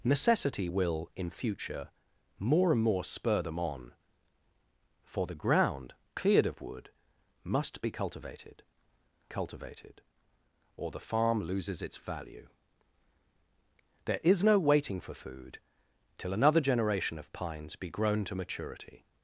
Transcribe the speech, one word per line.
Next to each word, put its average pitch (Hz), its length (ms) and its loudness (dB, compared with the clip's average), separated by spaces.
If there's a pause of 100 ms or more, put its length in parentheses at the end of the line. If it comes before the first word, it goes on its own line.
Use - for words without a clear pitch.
Necessity 139 640 2
will 85 520 0
in 87 120 -2
future 82 600 -4 (500)
more 165 320 4
and 120 100 4
more 101 220 2
spur 104 380 0
them 82 180 -4
on; 67 360 -6 (1080)
for 92 240 -4
the 85 80 -8
ground, 101 580 0 (220)
cleared 185 300 4
of 82 160 -4
wood, 64 300 -10 (520)
must 123 380 -2
be 113 100 -2
cultivated 82 720 -8 (640)
cultivated, - 760 -8 (720)
or 82 160 -4
the 85 80 -8
farm 113 420 2
loses 90 400 -2
its 82 140 -8
value; 60 540 -10 (1500)
there 98 180 0
is 180 220 4
no 214 160 6
waiting 143 400 4
for 76 140 -10
food 65 460 -12 (580)
till 92 160 -2
another 147 260 6
generation 110 580 2
of - 140 -12
pines 78 460 -6
be 87 120 -6
grown 107 360 2
to 95 100 -6
maturity. - 680 -8 (180)